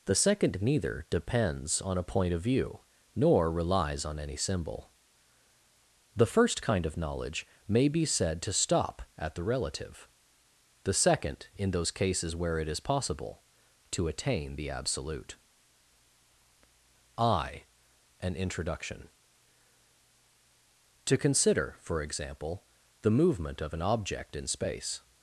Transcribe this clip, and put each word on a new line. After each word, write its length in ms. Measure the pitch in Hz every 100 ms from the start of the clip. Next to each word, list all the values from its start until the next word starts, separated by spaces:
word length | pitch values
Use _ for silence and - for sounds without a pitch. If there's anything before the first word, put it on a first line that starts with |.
The 100 | -
second 460 | 98 196 202 - 92
neither 440 | 107 143 69 55 -
depends 720 | 87 - 123 101 69 76 -
on 160 | 95 90
a 60 |
point 300 | 90 98 90
of 80 | 87
view 400 | 101 127 76 - _ _ _
nor 360 | - 156 123 82
relies 540 | 82 85 95 76 73
on 140 | 76 76
any 160 | 73
symbol. 560 | 69 - 95 78 57 - _ _ _ _ _ _ _ _ _ _ _ _
The 100 | -
first 360 | 113 226 240 -
kind 240 | - 101
of 120 | 80 -
knowledge 480 | 78 65 64 80 - - -
may 200 | 110 143
be 180 | 165
said 360 | 156 - 90 85
to 120 | -
stop 500 | 95 - 165 - - - -
at 180 | 80
the 80 | -
relative; 640 | 87 127 73 - - - - _ _ _ _ _ _ _
the 80 | -
second, 560 | 95 180 156 73 69 -
in 140 | - 98
those 220 | 90 85
cases 440 | - 95 92 82
where 220 | 82 85 80
it 100 | 78
is 120 | 78
possible, 640 | - 139 - 73 55 - _ _ _ _ _
to 160 | - 82
attain 500 | - 143 98 69
the 140 | 71 71
absolute. 680 | 65 71 - 67 73 - - _ _ _ _ _ _ _ _ _ _ _ _ _ _ _ _ _ -
I 480 | 117 92 65 - - _ _ _ _ _
An 160 | 92 82
Introduction 720 | 92 - 82 73 - - - _ _ _ _ _ _ _ _ _ _ _ _ _ _ _ _ _ _ _ -
to 100 | 131
Consider, 580 | 147 135 - - 67 -
for 240 | - 82
example, 640 | 73 - 69 73 76 87 _ _ _ _
the 100 | 107
movement 480 | 113 175 123 73 71
of 140 | 78
an 80 | 82
object 540 | 92 117 98 - -
in 120 | 73 69
space. 540 | - - 50 - - _ _